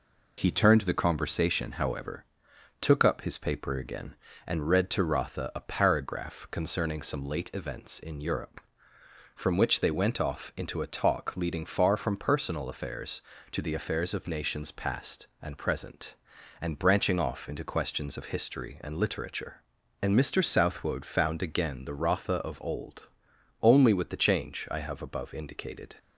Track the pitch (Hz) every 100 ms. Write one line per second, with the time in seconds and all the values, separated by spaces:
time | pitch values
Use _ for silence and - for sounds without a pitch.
0 | _ _ _ - 90 - 104 110 92 85
1 | 87 76 73 - 87 - 57 - 69 55
2 | - 50 _ _ _ - - _ - -
3 | 95 - 87 - - 73 - 67 67 53
4 | 52 - - - - 82 76 92 90 -
5 | 82 71 64 - 65 - - - 98 78
6 | 69 - - - - - 80 - 80 78
7 | - 73 69 76 - 98 82 60 - -
8 | 82 76 76 98 - - _ _ _ _
9 | - - - - - 87 110 - 87 80
10 | 104 - 71 69 - - 78 - 73 -
11 | 90 62 - 92 87 82 82 - 92 104
12 | - 101 - 143 - 80 65 - 60 58
13 | 55 - - - - - 78 78 - 82
14 | 87 98 - 80 76 76 76 - 71 62
15 | - - - _ 80 73 - 76 - -
16 | - - _ - - - 85 76 92 101
17 | - 90 69 64 - 73 78 80 76 -
18 | 73 - - - - - 60 - - 78
19 | 104 - - - - - _ _ _ _
20 | 101 104 139 - - - 87 - 80 67
21 | 65 - 80 82 85 78 82 65 73 71
22 | 82 87 - 90 80 73 - 78 - -
23 | - _ _ _ _ _ 113 135 127 95
24 | 85 - - 90 64 - - 78 73 73
25 | 71 65 64 78 76 - - - - -
26 | _